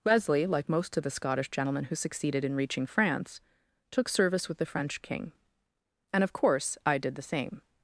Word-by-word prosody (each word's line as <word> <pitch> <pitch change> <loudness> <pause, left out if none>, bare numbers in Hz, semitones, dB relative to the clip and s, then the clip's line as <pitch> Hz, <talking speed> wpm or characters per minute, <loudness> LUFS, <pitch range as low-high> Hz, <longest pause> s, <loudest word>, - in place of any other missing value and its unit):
"Wesley, 205 -9 +5
like 150 -5 0
most 170 +1 -1
of 165 - +2
the 140 - -3
Scottish 135 0 -2
gentlemen 135 0 -1
who 150 - -5
succeeded 150 -3 -2
in 140 0 -1
reaching 135 -1 -1
France, 215 +10 +1 0.5
took 255 -2 +1
service 185 -3 +3
with 165 - -5
the 160 - 0
French 145 -2 -4
king, - - -7 0.8
and, 195 0 +5
of 190 - -1
course, 135 +1 +2
I 150 -2 +5
did 130 -1 -4
the 140 - -9
same. - - -4
150 Hz, 190 wpm, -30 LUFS, 135-180 Hz, 0.8 s, Wesley